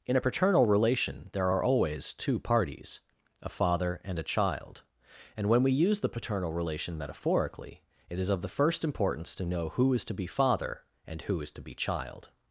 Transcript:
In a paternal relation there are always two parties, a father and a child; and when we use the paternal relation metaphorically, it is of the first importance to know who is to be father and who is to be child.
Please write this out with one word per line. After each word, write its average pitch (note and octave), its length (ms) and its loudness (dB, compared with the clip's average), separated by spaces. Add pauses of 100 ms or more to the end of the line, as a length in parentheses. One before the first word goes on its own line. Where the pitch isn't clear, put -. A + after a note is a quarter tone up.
In B2 100 0
a B2+ 60 4
paternal C#3+ 480 4
relation G#2+ 640 2
there F#2 180 2
are F#2+ 140 2
always F2+ 500 2
two - 260 0
parties, - 600 0 (420)
a - 80 -8
father F2 540 0
and F2+ 160 -4
a D#2 40 -4
child; - 600 -2 (520)
and G#2 140 0
when A#2+ 140 6
we C3+ 80 4
use F#3 300 2
the A#2+ 80 0
paternal F#2+ 440 -2
relation E2 440 -2
metaphorically, - 880 -4 (260)
it F2 100 -4
is F#2 100 0
of F#2+ 120 2
the F#2 80 -4
first D#3+ 360 0
importance F2 500 -2
to F2+ 100 -4
know E2+ 240 0
who C3 240 2
is A#2+ 120 0
to - 80 -8
be F#2 140 -4
father - 560 0 (220)
and - 180 -8
who F2+ 180 -2
is D2 100 -6
to - 100 -12
be D2 140 -12
child. B1+ 540 -4 (220)